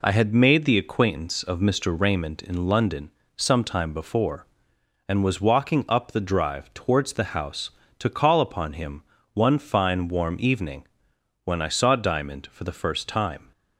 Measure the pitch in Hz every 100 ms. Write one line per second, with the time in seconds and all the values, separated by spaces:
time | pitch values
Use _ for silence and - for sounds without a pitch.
0 | 101 104 107 117 131 156 147 104 - -
1 | 113 76 82 - - 87 101 95 95 82
2 | 101 95 80 80 - 90 90 107 107 73
3 | 76 _ _ - - 127 110 92 80 78
4 | - 117 95 71 - _ _ _ _ _
5 | - 98 95 85 104 123 139 151 - 117
6 | - 113 95 95 76 71 - - - 127
7 | 139 - 101 82 71 - - _ _ _
8 | 120 - 151 165 120 - 78 76 76 73
9 | _ _ _ 104 120 147 - 104 92 90
10 | 87 87 82 87 127 120 80 69 - _
11 | _ _ _ _ - 85 78 - 123 131
12 | 101 78 71 69 - - 87 - 85 78
13 | - 110 101 69 - _ _